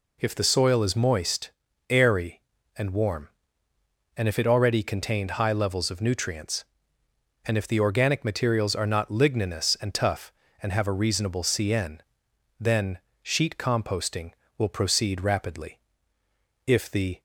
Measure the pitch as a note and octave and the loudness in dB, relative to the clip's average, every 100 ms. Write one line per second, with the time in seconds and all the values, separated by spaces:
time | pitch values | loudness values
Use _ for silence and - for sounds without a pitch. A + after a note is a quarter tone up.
0 | _ _ A#2 - G#2 - C3 B2 G#2 A2+ | _ _ -4 0 0 4 4 4 2 2
1 | B2 A2+ E2+ - - _ _ _ _ B2+ | 2 2 0 -6 -8 _ _ _ _ 4
2 | B2 G2 E2+ - _ _ _ - G2+ F#2+ | 6 4 -2 -12 _ _ _ -6 -4 0
3 | G#2+ D#2+ D2+ _ _ _ _ _ _ _ | -2 -2 -10 _ _ _ _ _ _ _
4 | _ - A2 A2+ A#2 B2 B2 A2+ G2+ G2+ | _ -2 0 2 4 4 4 2 -2 -4
5 | - G#2 F#2+ - A2 G#2+ G2+ F#2 E2+ F2+ | -2 -2 -2 0 0 2 0 -2 -4 -2
6 | A2+ B2+ - D#2 E2 - - _ _ _ | -2 -2 -4 -8 -8 -10 -10 _ _ _
7 | _ _ _ _ - A2 - A2 G#2 G#2 | _ _ _ _ -2 -2 0 2 2 4
8 | C3+ C#3+ A2 - A#2+ A2+ G#2 - G#2+ G#2+ | 2 2 -2 0 0 2 0 0 0 0
9 | - G#2+ D3 B2 F#2+ D#2+ - - G#2 - | 0 2 2 2 -4 -2 -4 -2 -4 0
10 | A2 E2 - _ _ _ G#2 G2+ G2+ F#2+ | 0 -2 -10 _ _ _ -4 -2 0 0
11 | A2 G2+ G2+ F2+ - - G2+ A2+ E2+ D#2 | 0 0 -2 -2 -4 -2 0 0 -4 -10
12 | _ _ _ _ _ _ A2+ A2+ G2 F#2 | _ _ _ _ _ _ 0 0 0 -6
13 | _ _ - - D#3+ - - A#2 - F#2 | _ _ -6 -2 -2 -2 -2 -2 -2 -4
14 | - F2+ E2 _ _ - G#2+ - G2 - | -4 -8 -12 _ _ -4 -4 0 0 0
15 | G#2+ F#2 G2 G2+ F#2+ D#2+ D#2 - _ _ | 0 0 0 -2 -4 -10 -14 -14 _ _
16 | _ _ _ _ _ _ - A#2+ - G#2 | _ _ _ _ _ _ 2 2 2 -2
17 | F#2+ F2 | -2 -4